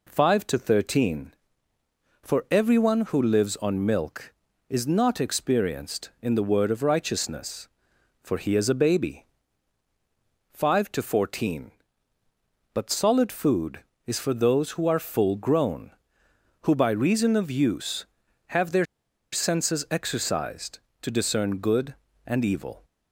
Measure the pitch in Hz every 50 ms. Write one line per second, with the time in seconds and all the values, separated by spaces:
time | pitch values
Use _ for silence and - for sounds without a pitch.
0 | _ - - - 147 165 202 208 - - - 123 - - 110 104 98 - - 143
1 | 127 92 78 71 69 71 _ _ _ _ _ _ _ _ _ _ _ _ _ _
2 | _ _ _ _ _ - 147 131 - _ 170 202 220 226 240 233 220 220 220 226
3 | 220 - - 147 123 113 110 107 104 101 101 - 104 101 98 95 98 107 110 92
4 | 78 76 _ - - - _ _ _ _ _ _ _ _ 127 123 120 139 170 202
5 | 247 247 233 - 139 113 - - - - 131 120 98 90 76 69 71 - - -
6 | - - _ _ - 120 117 110 104 101 104 101 101 104 113 110 139 147 151 160
7 | - - 117 90 - - 80 67 - - - - - _ _ _ _ _ _ _
8 | _ _ _ _ _ - 95 90 - 101 101 104 107 120 135 131 147 156 175 180
9 | 117 78 67 - _ _ _ _ _ _ _ _ _ _ _ _ _ _ _ _
10 | _ _ _ _ _ _ _ _ _ _ _ - 156 147 165 202 208 - - -
11 | 117 - - 107 98 - - - 120 98 82 73 64 53 _ _ _ _ _ _
12 | _ _ _ _ _ _ _ _ _ _ _ _ _ _ _ 110 107 - - -
13 | - 208 240 254 247 - - - - 151 117 87 80 78 67 - _ _ _ _
14 | _ - 117 - - 139 127 117 117 120 127 139 151 - - - 165 165 160 160
15 | - - - 120 104 95 101 101 101 120 147 165 147 104 80 62 52 - _ _
16 | _ _ _ _ _ _ _ _ _ _ _ _ - - 156 135 135 117 110 104
17 | 123 170 220 220 226 233 220 214 190 147 127 131 143 120 90 - - - - -
18 | - _ _ _ _ _ _ _ _ - - 175 180 165 165 185 175 - _ _
19 | _ _ _ _ _ _ - - - - 170 165 - - 165 147 - _ 160 165
20 | - - - 113 - - 95 80 71 58 - - - - - - _ _ _ _
21 | - 127 117 117 107 - - 110 104 101 98 95 95 107 107 123 131 139 - _
22 | _ _ _ _ _ - 120 127 120 101 95 80 - 64 - - _ _ _ _
23 | _ _